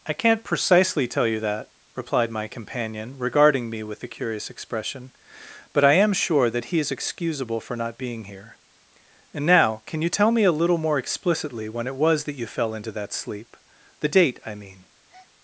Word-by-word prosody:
"I - - -2
can't 225 -3 +2
precisely 185 - +3
tell 115 - 0
you 110 -1 -1
that," 105 0 -4 0.2
replied 115 -1 -1
my 110 -1 -5
companion, 115 +2 -8
regarding 130 0 +4
me 110 -1 -6
with 105 0 -10
a 120 - -8
curious 110 -2 -6
expression, 125 +3 -7 0.6
"but 145 - +3
I 140 0 +8
am 205 +5 +5
sure 150 -10 +3
that 120 +1 -4
he 165 +6 0
is 150 - -1
excusable 135 -9 -3
for 120 - -8
not 115 0 -6
being 120 -4 -7
here. 100 +3 -16 0.7
And 145 - -5
now 110 -11 +5
can 155 - -6
you 170 - +1
tell 205 +5 +3
me 230 -2 +3
a 190 - +6
little 170 +2 +1
more 155 -2 0
explicitly 135 -5 -3
when 115 +2 -5
it 130 +1 -5
was 155 +2 +2
that 145 -1 -7
you 120 -4 -6
fell 110 +1 -3
into 110 0 -7
that 105 -1 -7
sleep, 105 +2 -7 0.4
the 150 - -1
date, 160 -5 +4
I 110 - -8
mean?" 95 -2 -17
125 Hz, 195 wpm, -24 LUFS, 110-155 Hz, 0.7 s, I